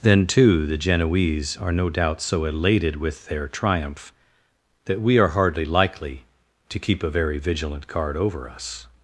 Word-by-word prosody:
Then, 100 -4 +6
too, 95 -6 +5
the 80 +1 -3
Genoese 80 -2 0
are 100 -4 -5
no 90 0 0
doubt 80 -1 -1
so 80 0 -1
elated 80 +1 +1
with 80 +1 -6
their 75 -1 -5
triumph, 80 -7 -3 0.7
that 95 +3 -3
we 120 +2 +5
are 105 -4 +6
hardly 85 -5 0
likely 80 -6 -1 0.4
to - - -6
keep - - -2
a - - -1
very 80 -3 -1
vigilant 75 -2 -5
guard 75 -3 -4
over 85 -10 -3
us. - - -11
80 Hz, 165 wpm, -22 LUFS, 75-95 Hz, 0.7 s, Then